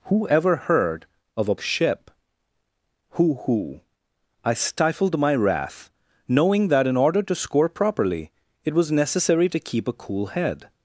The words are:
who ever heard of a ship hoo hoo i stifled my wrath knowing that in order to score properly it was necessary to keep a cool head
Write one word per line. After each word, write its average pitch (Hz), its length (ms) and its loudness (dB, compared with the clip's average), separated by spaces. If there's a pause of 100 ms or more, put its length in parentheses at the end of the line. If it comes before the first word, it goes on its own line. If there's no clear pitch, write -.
who 208 220 0
ever 160 280 2
heard 98 500 0 (320)
of 107 120 -2
a 101 120 2
ship - 500 -2 (1000)
hoo 165 240 2
hoo 101 460 -2 (640)
i 117 100 2
stifled 160 640 -2
my 143 160 2
wrath 95 560 -2 (380)
knowing 190 400 2
that 135 180 4
in 127 100 0
order 160 260 2
to 190 120 -4
score 156 340 0
properly 95 640 -2 (320)
it 151 100 -4
was 160 180 2
necessary 165 560 2
to 170 120 -2
keep 113 280 -4
a 120 40 -4
cool 101 340 -6
head 110 420 -6 (160)